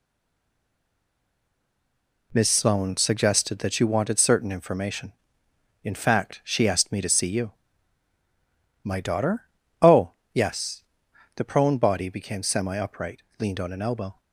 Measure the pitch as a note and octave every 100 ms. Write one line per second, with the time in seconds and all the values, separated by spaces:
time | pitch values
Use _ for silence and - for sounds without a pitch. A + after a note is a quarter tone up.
0 | _ _ _ _ _ _ _ _ _ _
1 | _ _ _ _ _ _ _ _ _ _
2 | _ _ _ A#2+ G#2+ - A#2+ G2+ F#2+ F#2
3 | - G#2+ G#2+ G2+ - G2+ G2+ - A2+ A2
4 | G#2+ G#2+ - A#2 G#2 F#2+ - F#2 G2+ -
5 | G2+ _ _ _ _ _ _ _ G#2+ G2
6 | - A2 - - - - A2 F2+ - G2+
7 | F2+ - F2+ G#2+ A2+ _ _ _ _ _
8 | _ _ _ _ _ _ _ _ G2+ F#2+
9 | F#2 E2+ C#3+ A3+ _ _ _ _ E3 D3
10 | F2+ _ _ - G2+ - - - _ _
11 | _ _ _ - B2+ D3 C#3+ C3 A2+ F#2+
12 | F#2 F#2+ - G2+ - G#2+ F#2 G2 G2+ -
13 | F2 F2 _ _ G#2+ F#2+ F2+ F#2 A2 A#2
14 | F#2+ - _